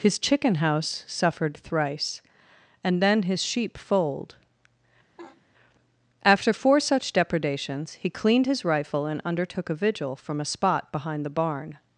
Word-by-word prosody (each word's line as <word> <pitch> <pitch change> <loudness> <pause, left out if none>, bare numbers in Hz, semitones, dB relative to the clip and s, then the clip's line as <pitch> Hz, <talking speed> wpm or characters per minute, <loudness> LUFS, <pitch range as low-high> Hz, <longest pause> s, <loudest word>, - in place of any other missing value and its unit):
His 210 -4 +4
chicken 280 -6 +2
house 155 -1 0
suffered 160 -3 -1
thrice 155 -2 -3 0.6
and 180 0 +1
then 210 +2 +5
his 185 -2 -1
sheep 230 -5 -2
fold. 175 -9 -1 1.9
After 200 +3 +6
four 270 +6 +5
such 280 -3 +1
depredations 155 -4 -1
he 185 - -2
cleaned 225 +8 +3
his 275 -4 0
rifle 150 -2 -1
and 155 -1 -4
undertook 175 +1 -3
a 165 - -2
vigil 155 -7 -2
from 150 +1 -7
a 150 - -4
spot 185 +5 0
behind 150 -1 -5
the 145 - -8
barn. 155 -2 -3
170 Hz, 140 wpm, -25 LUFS, 150-200 Hz, 1.9 s, After